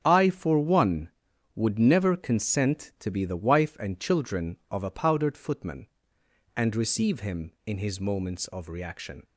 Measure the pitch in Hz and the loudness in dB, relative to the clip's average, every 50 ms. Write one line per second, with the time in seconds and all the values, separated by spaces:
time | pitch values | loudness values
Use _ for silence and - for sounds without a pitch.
0 | _ 151 175 185 190 190 180 - - 165 156 151 147 160 185 185 131 98 85 78 | _ 6 6 6 6 4 2 0 0 2 2 2 4 4 4 4 4 4 2 -2
1 | 76 - _ _ _ _ _ _ _ _ _ - 110 110 101 110 113 123 160 185 | -6 -10 _ _ _ _ _ _ _ _ _ -2 0 0 4 6 6 6 6 6
2 | 185 185 180 180 - - 120 107 - - - 147 135 131 151 - - - _ _ | 4 2 0 0 0 -2 0 0 0 0 0 2 2 0 0 -2 -6 -20 _ _
3 | - 107 92 98 95 90 90 85 95 120 139 156 156 151 _ - - 98 92 - | -8 -4 -2 -2 -2 -2 -4 -2 2 2 4 4 2 0 _ -8 -6 -6 -6 -6
4 | - - 185 165 127 - 101 90 82 82 87 _ _ _ 104 98 98 95 - - | -2 0 0 0 0 -2 -4 -4 -4 -4 -8 _ _ _ -6 -4 -4 -6 -6 -2
5 | - 160 160 151 151 147 - - - - 143 _ - 85 71 65 110 _ _ _ | 0 0 0 2 0 -2 -4 -6 -8 -8 -8 _ -6 -10 -10 -10 -16 _ _ _
6 | _ _ _ _ _ _ _ _ _ _ _ 117 117 113 101 113 113 - - - | _ _ _ _ _ _ _ _ _ _ _ -2 -2 0 0 -2 -2 -2 -2 -2
7 | 220 214 175 120 101 104 90 85 80 90 _ _ _ - 104 95 104 104 95 90 | 0 0 -2 -2 -6 -6 -6 -6 -8 -10 _ _ _ -8 -6 -4 -4 -6 -4 -4
8 | 95 101 101 98 92 90 92 - - - - 95 85 - 82 87 87 85 80 - | -4 -4 -2 -2 -4 -6 -6 -8 -10 -10 -10 -12 -10 -10 -10 -10 -10 -10 -12 -12
9 | - - 78 - - _ _ | -14 -14 -14 -16 -18 _ _